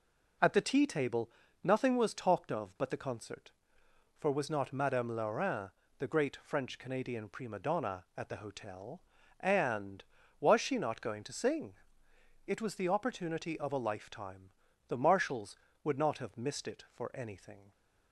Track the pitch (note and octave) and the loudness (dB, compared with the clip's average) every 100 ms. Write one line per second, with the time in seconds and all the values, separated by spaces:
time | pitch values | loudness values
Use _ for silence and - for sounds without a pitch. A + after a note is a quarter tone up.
0 | _ _ _ _ F3 G3+ - C4+ C#4+ D#3 | _ _ _ _ 6 6 4 4 4 2
1 | B2 A#2 A2+ - _ _ D#3+ G#3+ C4 B3 | 0 0 -2 -10 _ _ 4 4 6 4
2 | A3 - - F3 - A#2 G2+ _ C3+ C#3 | 2 2 2 2 2 -6 -6 _ -4 -2
3 | C3+ A2+ - - - _ _ _ _ _ | -4 -6 -8 -14 -14 _ _ _ _ _
4 | _ _ D#3 C#3 C#3+ D3+ B2+ C3 C#3 B2+ | _ _ 0 0 0 -2 -2 0 0 2
5 | A#2+ A2+ A2 A#2 F#3+ B2 G2 _ _ _ | 0 -2 -2 0 -2 -2 -6 _ _ _
6 | C3+ D#3+ C#3+ - - D3+ B2 - B2+ C3 | -2 0 0 -4 -4 -2 -2 -10 -6 -4
7 | B2 A#2 G#2+ - B2 G#2 A2 E3+ A2+ F#2 | -4 -6 -8 -10 -8 -4 -2 0 0 -4
8 | _ - A#2 A2+ G#2+ - G#2+ F#2 G#2 F3 | _ -10 -8 -8 -10 -12 -14 -12 -12 -14
9 | _ _ - _ F#3 G3 C#3 G#2+ G2 G2 | _ _ -20 _ 2 4 4 0 -4 -12
10 | - - - _ D3 A3+ - B3+ B2+ A2 | -18 -20 -20 _ 6 6 4 0 -2 -2
11 | A#2+ G#2+ G#2 - C4 D#4 A2 F#2+ - - | -6 -6 -8 0 0 0 -6 -14 -20 -20
12 | _ - - - - - A3 - F3+ G3+ | _ -20 -20 -18 -6 -4 -4 -2 2 2
13 | B3+ - E3+ D#3+ E3+ D#3 D3 C#3 A2+ G#2+ | 0 -4 -4 -4 -4 -4 -2 0 0 -2
14 | - - G2 F#2+ F#2+ _ _ _ _ C3 | -8 -10 -10 -12 -20 _ _ _ _ 2
15 | D3 F#3+ - C3 G2+ - _ _ D#3 C3+ | 6 6 4 -2 -6 -16 _ _ -2 2
16 | D3+ - A#2 - B2+ - - G2+ - - | 2 0 -8 -4 -4 -4 -8 -10 -18 -10
17 | A#2+ - A2+ F#2+ - G2+ G2+ _ _ _ | -8 -6 -10 -10 -16 -20 -20 _ _ _
18 | _ | _